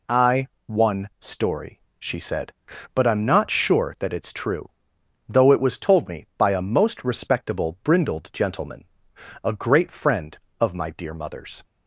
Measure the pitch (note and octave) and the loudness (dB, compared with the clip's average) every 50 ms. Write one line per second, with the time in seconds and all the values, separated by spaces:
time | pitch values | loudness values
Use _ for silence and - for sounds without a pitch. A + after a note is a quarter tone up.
0 | _ - B2 B2 B2 B2 B2+ C3+ C3+ - _ _ _ - A#2+ G#2+ A2+ G#2+ G2 G2 | _ 0 2 4 4 4 4 2 -2 -4 _ _ _ -6 0 2 2 2 2 -2
1 | G2 G#2 _ _ - - - _ A2+ F#2+ D#2+ D2 D2+ - - _ _ _ _ _ | -6 -8 _ _ -12 -12 -6 _ -2 -2 -2 -4 -8 -12 -16 _ _ _ _ _
2 | - - - E2 - - - D2+ - - _ _ _ - - - - - _ C3 | -10 -10 -8 -8 -6 -6 -6 -6 -6 -8 _ _ _ -20 -20 -20 -20 -4 _ 2
3 | B2 A#2+ G#2+ G#2+ G#2+ A2+ D3+ G3+ G#3+ - - - - - F3+ A#2+ E2+ C#2+ - _ | 2 2 2 0 2 2 2 2 2 0 -4 -4 0 0 0 0 0 -2 -6 _
4 | G2 F#2 F2+ E2+ - - - - - A#2 F#2 D#2 - - _ _ _ _ _ _ | -6 -6 -6 -6 -8 -10 -10 -6 -4 -4 -4 -6 -8 -14 _ _ _ _ _ _
5 | _ _ _ _ _ - A2 C3 C3 C3+ C#3 - C3+ B2+ - - - - G3 F3 | _ _ _ _ _ 0 4 6 6 8 6 6 4 -2 -2 -2 2 4 4 4
6 | G#2+ F2+ E2+ D2+ - _ _ _ A2 G2+ G2 F#2 F#2 G2 A2+ D3+ G#3 A3+ - - | 4 -2 -10 -12 -12 _ _ _ 2 2 2 0 -2 0 2 2 2 2 -2 -4
7 | - B2+ A#2 - - - C3 A#2 _ - G#2 F#2 F2 D#2+ E2 _ _ D3 E3 F#3 | -4 -4 -4 -4 0 0 -2 -2 _ -6 -4 -2 -4 -4 -4 _ _ 2 2 2
8 | D#3+ A2 E2 D#2+ D#2+ - - - G#2+ F#2+ F2 - D#2 C#2+ B1 G1+ - _ _ _ | 2 0 -4 -6 -10 -14 -4 -2 -2 -2 -2 -6 -8 -10 -10 -16 -18 _ _ _
9 | _ _ _ - - - - - - G2+ G2+ - - A#2 C3+ D#3+ F3+ - - - | _ _ _ -20 -20 -20 -20 -6 -4 -4 -4 -4 2 4 4 4 4 0 -8 -2
10 | - D3+ B2 F#2 D2+ D#2 - - _ _ _ _ A#2 G#2 F2 F2+ D#2+ E2 D#2+ - | 0 0 0 0 -4 -10 -16 -20 _ _ _ _ -2 -2 0 -6 -6 -6 -6 -8
11 | F2 D#2 D#2+ D#2+ D#2 D#2 - - - - - - - _ _ _ _ | -10 -10 -8 -8 -10 -10 -10 -12 -14 -14 -16 -16 -16 _ _ _ _